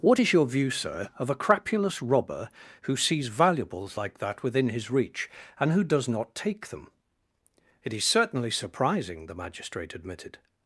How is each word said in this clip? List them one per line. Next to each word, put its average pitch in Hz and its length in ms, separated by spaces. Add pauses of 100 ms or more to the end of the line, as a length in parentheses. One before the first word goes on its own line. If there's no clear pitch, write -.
What 247 180
is 240 160
your 156 140
view, 135 240
sir, 82 380 (100)
of 127 100
a 139 60
crapulous 202 640
robber 117 480 (340)
who 135 120
sees 143 320
valuables 113 720
like 104 220
that 101 240
within 127 260
his 110 220
reach, - 380 (300)
and 151 140
who 196 100
does 147 240
not 113 280
take - 320
them?" - 240 (920)
"It 110 120
is 104 100
certainly 123 460
surprising," 101 720
the 85 100
magistrate 85 600
admitted. 87 420 (280)